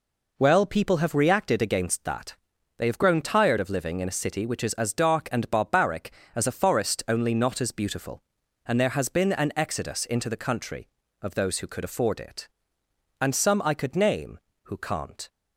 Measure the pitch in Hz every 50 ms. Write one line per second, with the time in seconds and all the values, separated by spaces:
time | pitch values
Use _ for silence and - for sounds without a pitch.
0 | _ _ _ _ _ _ _ _ 135 139 160 196 202 - - 208 196 - 190 147
1 | 170 160 - 143 147 160 190 214 - - 117 104 117 101 107 95 90 87 - -
2 | _ - 69 - - - - _ _ _ _ _ _ _ _ _ 117 117 117 _
3 | 196 185 170 160 147 - - 214 214 175 120 101 95 90 98 92 82 82 82 92
4 | 92 92 - - - 95 - 98 107 120 120 - - 110 - - 117 101 - -
5 | 165 160 160 156 - - - 120 110 - - 107 104 - - 185 170 98 80 82
6 | - - _ - - _ _ 117 113 131 - - - 190 160 113 98 - - -
7 | - - 117 117 117 117 117 113 120 127 - - 127 113 - - 104 101 - -
8 | - - 60 - _ _ _ _ _ _ _ _ _ - 117 120 127 127 - 143
9 | 131 - _ 175 190 196 185 - 147 147 - - 156 - - - 90 78 - -
10 | - - 120 120 - 117 110 - - - 120 107 - - - 62 58 _ _ _
11 | _ _ _ _ - 101 - - 98 95 90 - - - - - - - - -
12 | 127 110 95 - - - - - - _ _ _ _ _ _ _ _ _ _ _
13 | _ _ _ _ 131 135 131 - - 208 202 208 - 151 147 - - 127 - 175
14 | 202 214 135 82 71 57 55 - _ _ _ _ _ - 104 - - - 98 80
15 | 69 - - - - - _ _ _ _ _